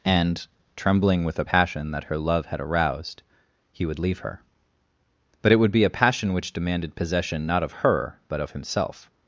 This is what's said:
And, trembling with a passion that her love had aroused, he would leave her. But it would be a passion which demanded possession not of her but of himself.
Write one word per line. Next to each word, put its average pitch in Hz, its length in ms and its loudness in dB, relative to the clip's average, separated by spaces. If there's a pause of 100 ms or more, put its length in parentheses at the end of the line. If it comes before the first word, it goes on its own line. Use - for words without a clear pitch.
And, 87 420 0 (300)
trembling 98 480 2
with 80 140 -2
a 76 80 -4
passion 78 480 0
that 73 140 -6
her 78 120 -4
love 80 300 0
had 71 140 -8
aroused, 78 640 -2 (480)
he - 140 -6
would 78 140 -4
leave 90 200 -2
her. - 220 -12 (1000)
But 107 100 4
it 113 60 8
would 110 140 4
be 107 120 4
a 95 60 4
passion 120 440 2
which 90 200 -2
demanded 87 420 -4
possession 85 500 -2
not 85 180 0
of 76 80 -6 (120)
her 76 440 0
but 73 140 -4
of 73 100 -6
himself. - 580 -6 (200)